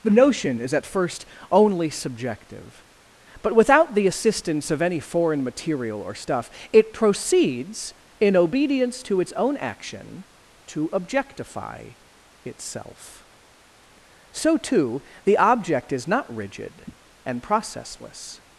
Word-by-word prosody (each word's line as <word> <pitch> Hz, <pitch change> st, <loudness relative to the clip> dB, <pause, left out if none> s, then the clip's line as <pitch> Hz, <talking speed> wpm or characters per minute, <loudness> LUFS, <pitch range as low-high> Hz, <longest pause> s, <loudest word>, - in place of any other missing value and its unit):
The 225 Hz, -, +1 dB
notion 235 Hz, -, +4 dB
is 125 Hz, +4 st, -6 dB
at 150 Hz, -, 0 dB
first 185 Hz, -3 st, -4 dB, 0.3 s
only 185 Hz, -4 st, +5 dB
subjective: 130 Hz, -7 st, -10 dB, 0.6 s
but -, -, -2 dB
without 275 Hz, +4 st, +6 dB
the 205 Hz, -2 st, +4 dB
assistance 170 Hz, -5 st, -1 dB
of 155 Hz, -, -1 dB
any 170 Hz, -1 st, 0 dB
foreign 155 Hz, +2 st, -1 dB
material 125 Hz, -5 st, -5 dB
or -, -, -11 dB
stuff -, -, -5 dB, 0.2 s
it 445 Hz, 0 st, +6 dB
proceeds, 215 Hz, -, 0 dB, 0.3 s
in 200 Hz, -3 st, +4 dB
obedience 255 Hz, -, +1 dB
to 200 Hz, -6 st, -2 dB
its -, -, -5 dB
own 245 Hz, +8 st, 0 dB
action, -, -, -11 dB, 0.4 s
to 155 Hz, 0 st, -5 dB
objectify 255 Hz, +9 st, -6 dB, 0.5 s
itself -, -, -13 dB, 1.1 s
So, 315 Hz, 0 st, +2 dB
too, 135 Hz, -, -1 dB, 0.2 s
the 200 Hz, -, +5 dB
object 185 Hz, -, +2 dB
is 130 Hz, -3 st, -5 dB
not 120 Hz, -, -1 dB
rigid 100 Hz, -3 st, -13 dB, 0.3 s
and 125 Hz, -1 st, -6 dB
processless. 215 Hz, -, -6 dB
180 Hz, 120 wpm, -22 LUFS, 145-230 Hz, 1.1 s, without